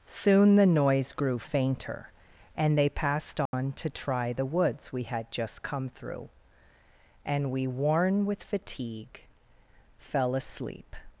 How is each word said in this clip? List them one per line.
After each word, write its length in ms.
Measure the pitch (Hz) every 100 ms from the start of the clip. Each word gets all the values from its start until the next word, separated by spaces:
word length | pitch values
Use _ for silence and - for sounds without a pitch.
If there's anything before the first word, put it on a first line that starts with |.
Soon 500 | - - 208 196 202
the 100 | 202
noise 480 | 190 160 139 135 131
grew 260 | - 139 123
fainter, 720 | - 143 131 131 - - - _ - - - -
and 200 | 156 147
they 120 | 143
passed 500 | - 147 147 - -
on 320 | 139 127 135
to 160 | - 156
try 440 | - - 127 120
the 120 | 120
woods 480 | 135 165 160 117 -
we 100 | 127
had 280 | 120 120 113
just 320 | - 110 -
come 260 | - 135 131
through, 400 | - 120 101 - _ _ _ - _ _ _ _ _
and 260 | - 143 139
we, 160 | 131 131
worn 580 | 127 147 160 185 196
with 180 | 202 208
fatigue, 800 | - 202 - - 117 110 110 - - _ _ _ _ - _ _
fell 380 | - 139 127
asleep. 600 | 131 - - 127 - - - - -